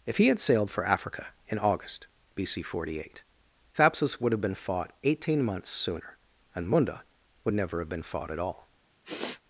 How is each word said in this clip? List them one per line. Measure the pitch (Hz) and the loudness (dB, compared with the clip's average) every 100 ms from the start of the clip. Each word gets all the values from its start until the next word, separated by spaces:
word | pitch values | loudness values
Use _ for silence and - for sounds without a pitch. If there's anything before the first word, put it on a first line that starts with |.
If | - - | -2 4
he | 233 | 4
had | 240 | 6
sailed | - 113 104 | 4 4 4
for | - | -2
Africa | 98 95 - - - - - | 2 2 0 -10 -12 -18 -6
in | 107 | 2
August, | 107 90 - - - _ _ | 2 2 -2 -10 -12 _ _
B | - | -6
C | 92 - | -4 -4
forty | 80 90 80 | -4 -6 -4
eight, | 78 - - _ _ _ _ _ | -6 -10 -16 _ _ _ _ _
Thapsus | - 156 - 147 - | 4 4 6 0 2
would | 120 | 0
have | 113 | 2
been | 98 | 0
fought | 95 - 90 - _ | -2 -2 -2 -4 _
eighteen | 139 156 - 151 | 0 0 0 0
months | 120 92 - | 0 -2 -2
sooner, | - - 85 - - _ _ _ | 0 0 -4 -10 -20 _ _ _
and | - 87 | -8 0
Munda | 160 104 80 - _ _ _ | 2 2 -2 -18 _ _ _
would | - | -2
never | 104 95 85 | 0 -2 -4
have | 82 | -6
been | 82 | -8
fought | - 82 71 | -6 -8 -6
at | 80 | -4
all. | 90 - - _ _ _ - - - - | -4 -6 -18 _ _ _ -12 -8 -8 -8